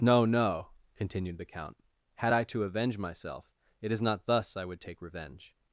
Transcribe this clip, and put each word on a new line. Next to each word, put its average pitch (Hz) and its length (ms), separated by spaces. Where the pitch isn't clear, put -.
No, 120 220
no," 113 460
continued 92 420
the 90 80
count, 76 320
"had 117 180
I 117 140
to 113 180
avenge 107 340
myself, 82 540
it 110 100
is 107 100
not 107 260
thus 117 280
I 95 80
would 90 160
take - 220
revenge." 80 560